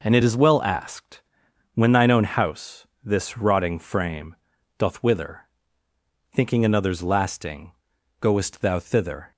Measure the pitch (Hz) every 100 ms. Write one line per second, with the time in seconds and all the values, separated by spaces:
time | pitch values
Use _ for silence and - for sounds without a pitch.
0 | - 120 120 117 151 151 101 92 - -
1 | _ - _ _ _ _ _ - 117 123
2 | 120 120 101 - 90 76 - - _ _
3 | - 101 - 120 104 98 87 85 - 101
4 | 87 78 78 - _ _ _ _ 98 -
5 | 120 101 73 - _ _ _ _ _ _
6 | _ _ _ - 123 120 110 104 95 87
7 | 90 98 95 - 82 73 78 _ _ _
8 | _ _ 113 101 95 - 101 90 - 117
9 | 87 71 -